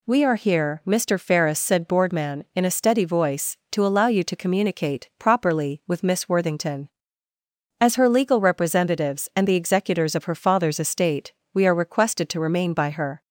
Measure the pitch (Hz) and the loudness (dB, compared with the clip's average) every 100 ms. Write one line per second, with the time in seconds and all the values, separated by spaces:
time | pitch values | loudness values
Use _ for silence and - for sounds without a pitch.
0 | - 269 277 220 208 165 151 151 - 220 | 0 2 2 0 0 0 0 -4 -2 -2
1 | - 196 - 175 160 151 - 180 170 180 | 0 -4 2 2 2 0 0 -2 0 0
2 | 185 175 147 143 - - 185 - 220 233 | 0 -2 -4 -8 -6 -2 -2 0 0 2
3 | 170 170 156 139 - - _ - 202 196 | 0 0 0 -2 -8 -10 _ -2 0 2
4 | 233 208 170 180 185 185 208 - 151 139 | 2 0 -2 -4 -2 0 -2 -2 -4 -4
5 | - _ 220 240 180 160 143 147 - 175 | -10 _ 0 2 2 0 -2 -6 -6 -2
6 | 185 185 - 175 170 151 156 139 147 _ | 0 -2 0 -2 -2 -4 -6 -8 -12 _
7 | _ _ _ _ _ _ _ _ 240 240 | _ _ _ _ _ _ _ _ 0 4
8 | 254 240 269 240 190 180 170 185 175 165 | 4 4 2 2 2 2 0 2 0 0
9 | 147 143 - 190 196 180 170 190 - 170 | -2 -4 -4 0 2 0 2 0 0 0
10 | 160 156 - 165 190 185 165 151 156 - | 0 -2 -4 -2 2 2 0 -2 -6 -2
11 | 175 143 - _ _ 190 190 175 170 - | 0 -2 -8 _ _ 0 2 2 0 0
12 | 226 - 165 156 160 175 180 160 147 151 | 0 0 -4 -2 -2 0 0 -2 -4 -4
13 | 143 143 _ | -6 -6 _